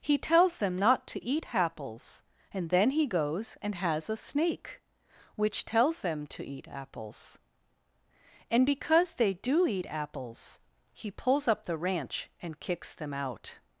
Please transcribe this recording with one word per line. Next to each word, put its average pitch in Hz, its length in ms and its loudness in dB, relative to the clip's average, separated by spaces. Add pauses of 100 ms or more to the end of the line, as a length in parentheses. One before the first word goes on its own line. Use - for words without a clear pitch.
He 285 160 2
tells 339 400 4
them 180 200 0
not 208 300 2
to - 160 -8
eat 285 320 -4
apples 151 680 -4 (300)
and 175 160 -4
then 185 220 6
He 294 160 2
goes 170 540 0
and 208 140 -2
has 170 340 0
a 220 80 -2
snake - 640 -2 (540)
which 208 280 0
tells 262 380 2
them 151 260 -4
to - 180 -8
eat 135 220 -10
apples. 127 720 -10 (1080)
And 254 160 6
because 320 480 2
they 202 200 2
do 294 320 2
eat 196 220 0
apples 135 720 -8 (320)
He - 180 -8
pulls 269 380 0
up - 180 0
the 165 120 -2
ranch 165 520 -4 (120)
and 165 180 -8
kicks - 340 -6
them 147 200 -8
out. 139 480 -6 (200)